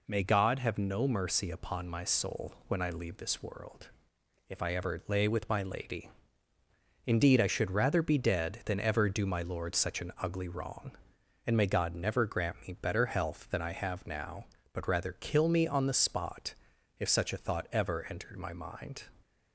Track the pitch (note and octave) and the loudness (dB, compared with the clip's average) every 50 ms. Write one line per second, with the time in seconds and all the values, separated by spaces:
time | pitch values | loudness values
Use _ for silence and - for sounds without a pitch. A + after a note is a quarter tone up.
0 | _ - G#2+ G2+ F#2+ - A2 G2+ G#2 A2+ B2+ C3+ A#2+ A#2+ G#2+ - G2+ G2 F#2+ G#2 | _ 0 0 0 4 6 6 6 6 4 2 2 0 0 0 0 0 0 0 0
1 | B2 C#3 A#2 G2+ F#2 F#2 - - - F2 E2+ - - - F2+ F2+ F2+ F2 E2+ E2+ | 0 0 0 0 0 0 -2 -2 -2 -4 -6 -6 -6 -6 -6 -4 -4 -6 -6 -6
2 | F2+ - - - - - - - - - - - - - G2+ F#2 F2+ F2+ E2+ E2 | -2 -2 -2 0 -2 -4 -4 -6 -8 -8 -12 -16 -4 -4 -2 0 0 -2 -2 -4
3 | E2+ E2 E2+ - - - - - - - - - - - - - - - - _ | -6 -8 -8 -8 -6 -6 -6 -6 -6 -10 -10 -10 -14 -14 -16 -18 -20 -20 -20 _
4 | _ _ _ _ _ _ _ _ _ _ F#2 - G2 F2 F2 F2+ F2 F2+ E2+ F2+ | _ _ _ _ _ _ _ _ _ _ -8 -4 -2 -2 -2 -2 -2 -2 -4 -4
5 | - - G2+ G2+ G#2 G#2+ A2 A2 - - A2 G#2 G2 F#2+ F#2 - - - - E2+ | -2 0 2 2 4 4 2 0 0 0 -2 -2 -2 -4 -6 -8 -6 -8 -8 -8
6 | - - - - _ _ _ _ _ _ _ _ _ _ _ _ _ _ _ _ | -8 -12 -20 -20 _ _ _ _ _ _ _ _ _ _ _ _ _ _ _ _
7 | _ - A#2 A2+ B2+ C#3 C3 A#2+ G#2 F#2+ - - A2+ F2+ F#2 G#2 A2+ C#3 E3 E3+ | _ 2 4 6 8 8 8 8 6 4 2 0 0 2 2 2 2 4 2 2
8 | D#3+ - D3+ C#3 A#2+ A2+ F#2+ E2+ E2 E2 - - - - G2+ G2 G#2+ A2+ G#2+ A#2 | 2 4 2 4 4 2 2 2 0 -2 -4 -6 -2 -2 -2 2 2 2 4 4
9 | G#2+ G2+ G2 - G2+ F#2+ F#2+ E2+ E2+ F2 F2+ E2+ E2+ E2+ - - - F2 - - | 4 4 4 2 0 2 0 -2 -2 -2 -4 -4 -4 -2 -2 0 -2 0 -2 -4
10 | F2+ F2 - - - F2+ F#2 F#2+ F#2 F2 E2+ E2+ - - - - - C3 - - | -8 -8 -6 -4 -4 -4 -2 -4 -4 -4 -4 -6 -6 -6 -8 -8 -10 -12 -14 -14
11 | - - _ _ _ _ _ _ _ B2+ A#2 A2 G#2 F#2 - F#2 E2+ E2+ E2 E2+ | -20 -20 _ _ _ _ _ _ _ 2 4 4 6 6 4 2 2 2 -2 -2
12 | F2 G#2+ - B2+ A2+ G2 - F#2+ E2+ E2+ - - - - - - - F2+ F2+ A2 | -2 0 2 2 0 2 0 -2 -2 -2 -4 -6 -10 -12 -10 -4 -2 0 2 2
13 | B2 A#2 - G2 E2 D#2 D#2 - - - - F2 E2 E2 F2 - G2+ F#2 F2+ F2+ | 2 2 2 0 0 0 -4 -8 -6 -4 -4 -2 -2 -4 -4 -4 -4 -4 -4 -6
14 | - - D#2+ D2+ D2 E2 E2+ G2 - - - _ _ _ _ - - - F2+ F2 | -6 -8 -6 -6 -6 -6 -8 -10 -12 -14 -20 _ _ _ _ -4 -2 0 0 0
15 | F2 F#2 - - - - - D3+ D#3 E3+ E3+ E3+ E3 D#3 - C#3 C3+ C3+ C3 - | 0 -4 -8 -8 -8 2 2 4 4 6 4 4 2 2 2 2 2 2 2 2
16 | - - - F#2 F2 E2+ - - - - - - - - _ _ _ _ _ _ | 0 2 0 -2 -4 -4 -8 -8 -10 -12 -12 -12 -20 -20 _ _ _ _ _ _
17 | G#2 - - - F#2 - A2 - - - F2 E2+ - - - A2+ G2+ G2+ F2 D#2+ | -2 2 2 2 2 0 -4 -4 -2 -2 -2 -2 -4 -2 -2 0 0 0 -2 -4
18 | - - E2+ F2 - - F2+ - F2 F2 F2 F2 D#2+ E2 - - - - C3+ - | -4 -6 -8 -10 -10 -12 -10 -10 -8 -8 -8 -8 -10 -10 -10 -12 -12 -12 -12 -12
19 | - - - - _ _ _ _ _ _ | -14 -16 -20 -20 _ _ _ _ _ _